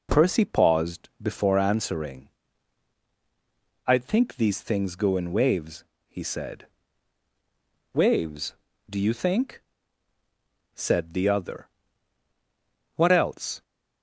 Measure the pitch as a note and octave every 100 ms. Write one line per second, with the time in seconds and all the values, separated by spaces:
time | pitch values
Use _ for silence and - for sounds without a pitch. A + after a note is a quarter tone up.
0 | - - F3+ - G3+ - F2 D#2+ E2+ F2
1 | - _ G#2+ - G2+ G2 G2 G#2+ - E2+
2 | D2 C2 - _ _ _ _ _ _ _
3 | _ _ _ _ _ _ _ _ - B2+
4 | - A3 B3 - A2 G2 - G2+ G2 F2+
5 | G2+ F#2 F2 G2 C3 F#2 D#2 D#2 _ _
6 | _ - E2+ - C2+ G1+ - _ _ _
7 | _ _ _ _ _ _ _ _ _ C3+
8 | G3+ D3+ E2 D2 - _ _ _ - G2
9 | G2+ A#2 F3+ G3+ C4+ - _ _ _ _
10 | _ _ _ _ _ _ _ - - F#2
11 | E2 E2+ F#2+ G2+ F2+ - - _ _ _
12 | _ _ _ _ _ _ _ _ _ -
13 | E3+ F3+ G2+ - - - _ _ _ _